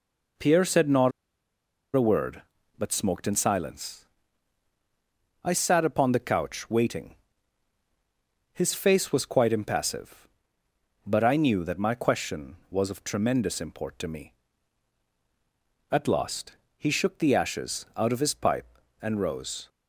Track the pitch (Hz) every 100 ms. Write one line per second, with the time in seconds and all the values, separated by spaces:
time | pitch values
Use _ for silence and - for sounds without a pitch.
0 | _ _ _ _ 147 165 185 175 151 135
1 | 127 - _ _ _ _ _ _ _ 135
2 | 113 90 64 - _ _ _ _ 104 -
3 | 101 87 107 98 113 98 71 - - -
4 | _ _ _ _ _ _ _ _ _ _
5 | _ _ _ _ 170 180 - 175 160 -
6 | 131 120 - 92 73 - - 113 117 82
7 | 53 - _ _ _ _ _ _ _ _
8 | _ _ _ _ _ - 180 - 202 190
9 | - 135 - - 117 110 104 92 - 55
10 | - - _ _ _ _ _ _ _ _
11 | 104 107 113 147 147 98 82 90 104 120
12 | - 117 - 80 67 85 _ 92 98 98
13 | - 104 113 131 92 - 80 - 71 _
14 | 85 78 69 _ _ _ _ _ _ _
15 | _ _ _ _ _ _ _ _ _ 143
16 | 131 78 - - - _ _ _ 151 143
17 | 190 _ 156 107 85 - 64 - - -
18 | 113 120 147 - 92 65 - _ _ _
19 | 110 107 90 65 65 - - _